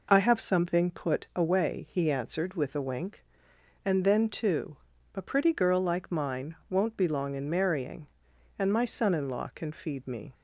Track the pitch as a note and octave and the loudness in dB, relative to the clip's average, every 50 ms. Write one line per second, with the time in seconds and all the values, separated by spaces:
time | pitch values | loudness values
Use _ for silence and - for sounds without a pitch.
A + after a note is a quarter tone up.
0 | _ - G3+ G3 F#3+ A#3 A#3+ A3 - - F#3+ E3+ F3 F3 - E3+ F3 F3+ - - | _ 6 4 6 6 4 2 2 2 0 2 2 2 4 2 2 2 2 -2 -4
1 | - F3 D3+ - - _ _ F#3 E3+ D#3+ F3+ F#3+ E3+ - - - D#3 - - F#3 | -2 0 -2 -2 -2 _ _ -2 0 2 2 0 0 -2 -4 -6 -12 -4 -2 0
2 | E3 D#3 C#3+ C3 A2+ - - D#3+ E3 F#3+ F#3+ F#3+ D3 - - D3 C3+ C3 B2+ B2+ | 0 2 0 0 -2 -4 -4 -4 -4 -4 -2 -4 -4 -2 -2 -4 -4 -4 -4 -4
3 | E3 G3+ - - _ _ _ _ _ _ _ _ _ _ _ _ _ G3 F#3+ F#3+ | -6 -8 -10 -14 _ _ _ _ _ _ _ _ _ _ _ _ _ 0 0 4
4 | F3+ G3 G#3 G#3+ A3+ A3 - - - G#3 E3+ C#3 - - D3 - - _ _ _ | 4 4 4 4 2 0 -2 -2 0 0 0 0 -2 -4 -12 -18 -20 _ _ _
5 | _ _ - G3 - - - C#4 C#4+ E4 D#4+ - F#3 F3+ F3+ F#3 F#3+ F3+ E3+ F3+ | _ _ -10 -10 -8 0 -2 2 2 2 0 2 2 2 2 2 2 0 0 -2
6 | F3+ - F3 D#3+ D3 C#3 B2+ B2+ C3+ D#3 E3 - _ _ F#3 F#3 G#3 A3+ A3 - | -2 -2 -2 -2 0 -2 -2 -4 -6 -8 -10 -14 _ _ 0 0 0 0 0 0
7 | F#3 D#3+ D3+ C#3 C#3 C#3 C#3 C3+ C#3 C#3+ E3 F3+ G3 F#3+ E3 C#3 B2 B2 - - | 0 0 2 0 -2 -2 -4 -4 -4 -2 0 0 2 2 0 0 -2 -6 -8 -12
8 | D3 - _ _ _ _ _ _ _ _ _ - G3 G3 G#3 A3+ B3 A#3 - - | -14 -16 _ _ _ _ _ _ _ _ _ -2 0 0 2 0 0 0 0 0
9 | A#3 G3+ F3+ D#3 C#3 C3+ B2 B2+ C3 B2+ _ - E3 D3+ D3+ - - D#3+ C#3+ C3+ | 2 2 2 0 -2 -2 -4 -4 -6 -8 _ -8 -8 -8 -8 -6 -6 -6 -6 -4
10 | - C3 B2 G#2+ G2+ D3 - _ | -6 -6 -6 -6 -8 -12 -16 _